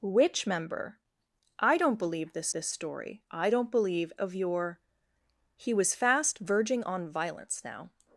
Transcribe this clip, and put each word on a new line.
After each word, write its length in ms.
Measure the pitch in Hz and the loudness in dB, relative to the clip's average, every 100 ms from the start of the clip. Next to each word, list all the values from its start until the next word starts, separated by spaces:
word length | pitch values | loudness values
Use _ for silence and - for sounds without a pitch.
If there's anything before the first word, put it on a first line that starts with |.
"Which 460 | 196 196 339 - - | 2 4 4 2 -2
member? 500 | 175 165 - - - _ _ _ _ _ - | -2 -4 -8 -8 -12 _ _ _ _ _ 0
I 180 | 220 339 | 2 4
don't 220 | 330 220 | 2 2
believe 340 | 175 165 160 | -2 -2 -4
this 160 | 160 156 | -4 -4
this 160 | 165 - | -4 -6
story; 560 | - 160 143 - 208 _ | -6 -8 -8 -10 -14 _
I 180 | 165 190 | -2 2
don't 220 | 240 240 | 2 2
believe 400 | 240 196 170 170 - | 2 2 0 -2 -4
of 180 | 190 | -4
your" 440 | 185 180 175 175 175 _ _ _ _ _ _ _ _ | -2 0 0 -2 -6 _ _ _ _ _ _ _ _
He 180 | - | 0
was 200 | 214 180 | 2 2
fast 440 | - 247 269 - - | 2 4 4 2 -2
verging 460 | 180 202 220 247 | 0 2 2 0
on 260 | - 185 170 | -2 -4 -4
violence 520 | 156 165 156 - - | -2 -4 -4 -8 -8
now. 260 | 123 113 - _ _ | -8 -12 -14 _ _